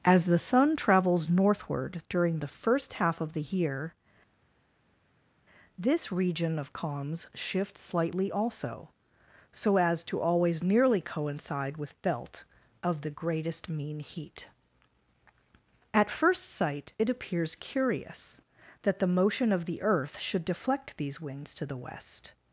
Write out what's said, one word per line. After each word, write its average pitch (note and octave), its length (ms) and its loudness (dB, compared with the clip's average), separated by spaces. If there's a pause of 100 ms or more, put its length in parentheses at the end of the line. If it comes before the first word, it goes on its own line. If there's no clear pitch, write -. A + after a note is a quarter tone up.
As F3+ 220 8
the E3+ 140 4
sun C#4 360 4
travels F3+ 540 4
northward F3 800 2
during E3+ 300 2
the D3 80 -4
first - 460 -2
half E3+ 280 0
of D#3 120 -4
the D3+ 100 -2
year, D#3 500 -2 (1800)
this C4 340 0
region E3+ 460 0
of C#3 160 -8
calms C#3+ 600 -6
shifts - 460 -4
slightly, F3 500 0
also, F#3 600 -4 (600)
so G3 280 2
as E3+ 260 2
to - 160 -4
always E3+ 420 2
nearly G#3+ 380 4
coincide D3 800 -6
with D3 240 -10
belt B2 420 -4 (380)
of E3+ 180 0
the D3+ 100 -6
greatest D#3+ 600 -4
mean D3+ 300 -6
heat. - 480 -12 (1500)
At G#3+ 160 4
first - 440 0
sight, D3 440 -2
it A3 100 2
appears F3 480 -2
curious - 840 -4 (400)
that F#3+ 180 0
the F#3+ 60 4
motion F#3+ 440 4
of F3+ 140 2
the E3 160 -6
earth D#3+ 400 0
should F3 240 -2
deflect - 540 -4
these C#3 240 -6
winds C#3 320 -10
to - 100 -6
the C#3+ 140 -6
west. - 560 -12 (180)